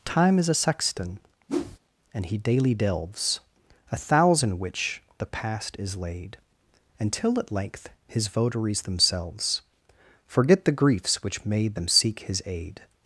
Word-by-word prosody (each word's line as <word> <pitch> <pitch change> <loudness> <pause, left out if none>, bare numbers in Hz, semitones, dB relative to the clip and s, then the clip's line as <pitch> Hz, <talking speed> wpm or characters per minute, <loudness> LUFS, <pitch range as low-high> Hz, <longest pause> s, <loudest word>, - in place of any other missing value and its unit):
Time 180 +3 +4
is 170 -1 +1
a 160 - +3
Sexton, 100 - 0 0.9
and 95 - -6
he 110 +4 -4
daily 125 +4 +2
delves 100 -3 -1 0.5
A - - -3
thousand 150 - +4
which 90 -2 -4 0.2
the - - -6
Past 110 -1 -6
is 100 -1 -7
laid, 90 +1 -10 0.6
Until 225 - 0
at - - -8
length 100 -2 -7 0.2
his 110 -2 -2
votaries 110 -1 -1
themselves 90 -2 +2 0.6
Forget 185 +10 +5
the 160 - +4
griefs 140 -8 +2
which - - -6
made 105 0 -1
them 85 0 -7
seek 110 +4 +6
his 95 -1 -4
aid 90 -4 -10
105 Hz, 140 wpm, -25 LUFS, 95-130 Hz, 0.9 s, seek